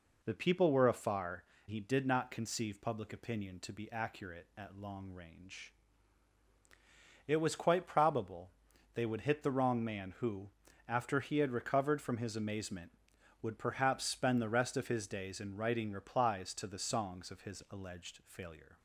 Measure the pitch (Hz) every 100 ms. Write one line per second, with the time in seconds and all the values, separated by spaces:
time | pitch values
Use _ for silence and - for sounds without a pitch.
0 | _ _ - 107 175 180 175 135 127 107
1 | 113 98 87 87 _ _ - 107 98 131
2 | 131 127 123 - 113 - 110 101 - 107
3 | 107 - - 113 95 92 - 107 107 113
4 | 117 - 95 85 - - 98 98 101 98
5 | 95 90 82 82 92 - - _ _ _
6 | _ _ _ _ _ _ _ - _ -
7 | - - - 156 156 - - 180 - -
8 | 151 139 95 87 92 _ _ _ _ -
9 | 117 110 131 147 147 131 127 120 113 104
10 | 95 - 120 98 101 _ - - - 120
11 | - 139 - 147 143 120 - 139 139 147
12 | - 117 120 110 107 107 101 92 85 _
13 | _ _ - _ 113 107 120 - 135 131
14 | - - 131 123 110 117 120 135 - 117
15 | 95 101 95 95 101 95 110 117 107 98
16 | - 127 120 98 92 - 104 98 - 120
17 | 98 90 90 92 - 92 - 101 95 90
18 | - - - - 87 78 71 -